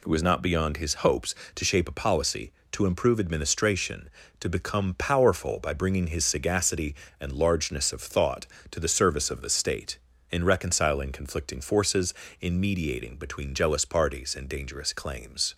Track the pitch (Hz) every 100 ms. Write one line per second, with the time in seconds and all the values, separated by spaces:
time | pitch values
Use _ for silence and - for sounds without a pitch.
0 | - 80 87 85 92 82 78 76 78 -
1 | - 64 - - - - - 95 87 -
2 | 113 85 69 - 53 _ _ - 101 87
3 | 120 113 90 80 71 - 107 95 - 50
4 | - - - _ - 87 - 104 98 90
5 | - 139 123 87 67 55 73 76 92 95
6 | 85 82 - 76 85 90 98 85 76 71
7 | - _ 69 67 82 82 - 69 - -
8 | - - 76 - - - - - 82 -
9 | 95 71 - 64 - - - 57 - -
10 | _ _ _ 87 87 92 90 - 78 71
11 | 67 65 69 - 67 62 - 104 101 98
12 | 90 - - - 90 87 101 92 76 62
13 | 57 65 69 - 69 69 82 73 - 85
14 | 73 65 65 - 65 69 67 71 69 -
15 | - 65 - 57 -